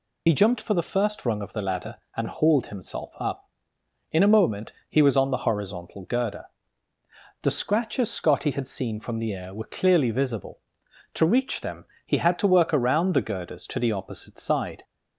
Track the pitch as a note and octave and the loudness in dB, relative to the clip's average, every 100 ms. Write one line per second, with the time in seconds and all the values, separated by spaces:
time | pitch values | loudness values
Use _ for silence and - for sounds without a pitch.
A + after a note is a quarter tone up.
0 | _ _ E3 D3 A3 B3 - F3+ - F#3+ | _ _ 0 4 2 2 0 -2 0 0
1 | G#2 - B2 G#2 G2+ A2 G2 F#2 - - | 0 -2 -2 -2 -4 -4 -2 -4 -6 -14
2 | _ - A2+ - D#3+ D3 - G2+ - - | _ -6 -6 2 4 4 0 -10 -8 -8
3 | - - A#2 - _ _ _ _ _ _ | -10 -6 -6 -6 _ _ _ _ _ _
4 | _ D#3+ G3+ G#3+ D#3+ G#2 A2 _ _ D#3 | _ 2 4 4 4 -2 -10 _ _ 4
5 | C#3+ C3+ C3+ B2+ B2+ G#2 G2 F#2+ F2 G2+ | 6 4 0 0 0 -2 -4 -8 -10 -14
6 | F2+ A#2+ A#2 F2 - _ _ _ _ _ | -4 -2 -2 -6 -14 _ _ _ _ _
7 | _ - - _ C#3+ - - G#3 A#3 - | _ -20 -20 _ -2 -2 0 -2 0 -2
8 | A3+ - D#3+ C#3 D3+ C#3 C3 - A#2+ G#2+ | -2 0 2 2 0 -2 -6 -4 -4 -4
9 | - A2+ A2+ F#2+ F#2 G2+ - - F#3 F3 | -4 -4 -2 -4 -8 -8 -8 0 2 4
10 | B2 A2 C3+ A2 E2+ - _ _ _ - | 2 0 -2 -4 -8 -14 _ _ _ -20
11 | _ - D#3+ B3 C4 - F#2+ E2+ - _ | _ 0 4 4 0 -6 -6 -8 -16 _
12 | _ C#3 E3+ F3+ G3+ F3+ E3 C#3 A#2+ D3 | _ 0 2 2 4 4 4 2 2 2
13 | F#3 D#3+ - F#2+ F2 F2+ - B2+ A#2 G2+ | 2 0 -2 -6 -6 -10 -6 -2 0 -2
14 | - G2 - - - D3 G2 G2 - _ | -6 -10 -10 -10 -2 -2 -2 -10 -18 _
15 | _ | _